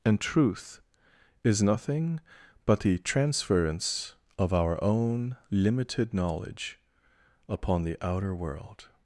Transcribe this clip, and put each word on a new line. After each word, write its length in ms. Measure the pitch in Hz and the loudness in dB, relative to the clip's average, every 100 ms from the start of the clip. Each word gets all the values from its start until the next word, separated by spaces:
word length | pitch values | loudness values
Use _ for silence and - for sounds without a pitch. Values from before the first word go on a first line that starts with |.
And 160 | 110 104 | 2 0
truth 640 | - 165 127 - - - _ _ _ _ _ _ | 2 2 2 0 -12 -20 _ _ _ _ _ _
is 180 | 120 104 | 0 4
nothing 600 | 101 117 - 147 165 160 _ - - _ | 4 2 -2 -2 -2 -4 _ -20 -20 _
but 140 | - 107 | 2 2
the 180 | 104 90 | 4 0
transference 1160 | - 135 143 143 - 92 82 80 - - - - _ - | 0 0 0 -2 2 2 2 -2 -6 -6 -10 -18 _ -2
of 140 | 92 | 0
our 320 | 90 82 82 | 2 2 0
own 540 | 101 110 117 120 123 127 _ | 0 0 0 -2 -6 -10 _
limited 600 | 98 98 127 123 - 113 | 2 2 2 -2 -4 -2
knowledge 680 | 98 87 82 98 - - - _ _ _ _ _ _ - | 0 -2 -4 -8 -10 -12 -14 _ _ _ _ _ _ -8
upon 360 | 95 - 90 | -4 0 0
the 140 | 82 - | 0 -4
outer 320 | 92 92 98 | -4 -2 -4
world. 540 | 90 82 69 - - - _ | -4 -6 -8 -14 -20 -20 _